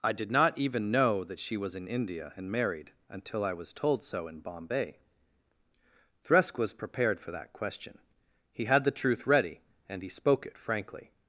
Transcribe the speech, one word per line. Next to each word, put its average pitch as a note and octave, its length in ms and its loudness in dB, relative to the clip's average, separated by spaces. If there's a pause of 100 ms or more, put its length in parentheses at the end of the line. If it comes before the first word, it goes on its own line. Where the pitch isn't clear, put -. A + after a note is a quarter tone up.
I A2 100 0
did G#2 180 -4
not D3 260 4
even B2 320 0
know A2+ 340 4
that F2+ 160 -8
she - 180 -4
was G2 180 -2
in F#2 120 -8
India F#2 520 -4
and F#2+ 120 -6
married G2 420 -2 (180)
until G#2 340 -6
I G2 80 0
was E2+ 220 -8
told C#3+ 280 0
so E2 280 -6
in D#2+ 100 -12
Bombay." F2 600 -6 (1200)
Thresk F3 340 4
was A2+ 140 0
prepared A2 480 -2
for - 120 -10
that E2+ 200 -10
question. - 460 -8 (560)
He A#2+ 100 -4
had C3 220 4
the C#3 100 2
truth B2 320 0
ready B2+ 320 4 (300)
and F#2+ 120 -6
he F#2 80 -8
spoke - 360 2
it - 120 -12
frankly. - 540 -6 (160)